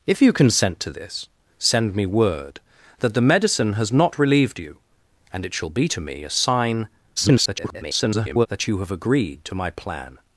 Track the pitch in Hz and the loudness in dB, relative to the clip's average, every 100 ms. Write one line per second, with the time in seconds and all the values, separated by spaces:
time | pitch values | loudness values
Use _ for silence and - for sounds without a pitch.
0 | - 196 262 - 131 - 101 87 - 69 | -2 4 4 6 4 4 0 -2 -10 -10
1 | 85 - - _ _ _ - 117 113 95 | -12 -14 -16 _ _ _ 0 0 0 -2
2 | 95 107 107 76 69 - _ _ - _ | 0 2 2 0 -10 -18 _ _ -20 _
3 | 123 110 123 185 208 - 110 104 107 131 | -2 2 4 4 2 0 0 0 0 2
4 | 170 - 143 143 131 - 78 - _ _ | 2 2 2 4 2 -4 -14 -16 _ _
5 | _ _ _ 92 92 - 82 85 165 - | _ _ _ -8 -8 -8 -6 -2 -2 -2
6 | 76 69 73 - - 123 117 113 110 _ | -8 -10 -6 -2 0 2 0 -2 -4 _
7 | _ - 107 120 - 98 - - 76 - | _ -2 2 4 2 -4 -10 -10 -6 -2
8 | 113 107 107 117 117 101 - 98 95 92 | 0 0 0 0 0 0 -2 -2 -4 -4
9 | 110 139 90 69 - 95 87 - 98 78 | 0 2 0 -6 -10 -6 -6 -6 -10 -10
10 | 65 65 _ | -12 -20 _